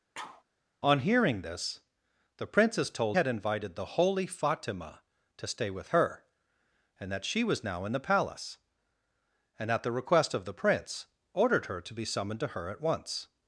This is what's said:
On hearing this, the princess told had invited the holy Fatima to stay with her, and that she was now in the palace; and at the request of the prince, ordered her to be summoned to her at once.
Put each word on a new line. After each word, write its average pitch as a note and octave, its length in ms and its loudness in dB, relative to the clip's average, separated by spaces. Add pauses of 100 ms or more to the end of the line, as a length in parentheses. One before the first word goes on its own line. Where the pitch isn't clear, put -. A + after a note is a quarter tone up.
(840)
On C#3+ 160 6
hearing E3 420 4
this, - 380 -8 (560)
the A2 100 -6
princess G#3+ 440 2
told A2 280 0
had A2 120 4
invited G#2 520 -2
the F#2+ 180 -8
holy F#3+ 320 2
Fatima G#2 760 -4 (360)
to G#2+ 100 -8
stay G#2 240 -4
with F#2 180 -10
her, - 360 2 (720)
and G2 140 -8
that G2 120 -4
she A#3 200 -2
was F3 180 0
now F#2 220 -4
in G#2+ 80 -2
the C3+ 80 -2
palace; - 560 0 (1040)
and A2+ 100 -4
at A2+ 140 0
the A#2+ 80 0
request C3+ 420 2
of G2 100 -2
the G2+ 80 -8
prince, - 540 -2 (260)
ordered G#3 340 2
her F2+ 140 -6
to - 140 -14
be A2+ 100 -4
summoned G#2+ 360 -4
to C#3+ 80 -4
her F2 200 -6
at G#2 120 -10
once. D3+ 480 -4 (200)